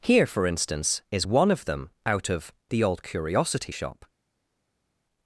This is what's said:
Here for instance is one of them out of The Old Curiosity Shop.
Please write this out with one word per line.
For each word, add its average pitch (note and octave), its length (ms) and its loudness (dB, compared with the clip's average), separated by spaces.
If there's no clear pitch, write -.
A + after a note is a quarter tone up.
Here A#3+ 220 6
for F#2 220 0
instance E2 640 -2
is F#2 160 -2
one C3+ 260 4
of - 140 0
them C#2+ 260 -6
out G#2 220 -2
of F2 240 -4
The A2+ 160 0
Old F#2 180 0
Curiosity F2+ 680 -2
Shop. - 340 -10